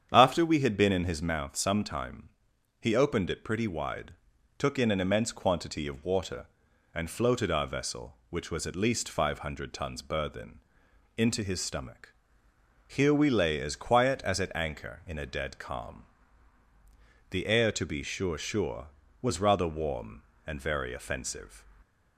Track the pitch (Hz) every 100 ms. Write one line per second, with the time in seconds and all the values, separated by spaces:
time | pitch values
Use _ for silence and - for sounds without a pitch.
0 | _ 113 127 - 165 156 131 98 101 92
1 | 87 78 85 80 69 - 95 104 101 76
2 | 64 67 - _ _ _ _ _ 120 110
3 | 143 113 82 - - 110 113 78 69 55
4 | 55 - _ _ _ _ 139 139 117 95
5 | 92 104 117 - 98 87 80 - 71 67
6 | 82 95 - 62 - _ _ _ _ 85
7 | 82 - 120 123 95 78 69 65 - 60
8 | 60 - _ 85 - 80 80 85 110 113
9 | - - 76 73 73 71 67 - 69 64
10 | - 78 73 62 55 - _ _ _ _
11 | _ - 113 110 98 87 - 78 64 -
12 | - _ _ _ _ _ _ _ _ -
13 | 143 147 147 113 82 76 71 - - 123
14 | 127 131 - 92 92 - 80 76 55 -
15 | - 76 67 73 67 - - 65 57 -
16 | - _ _ _ - _ _ _ - -
17 | - - _ 92 - 113 113 - 82 76
18 | 71 - 95 76 - 107 76 57 - -
19 | _ _ 127 82 104 98 87 78 76 64
20 | 55 57 - _ - 73 80 73 62 62
21 | - 67 60 - - - - - - _
22 | _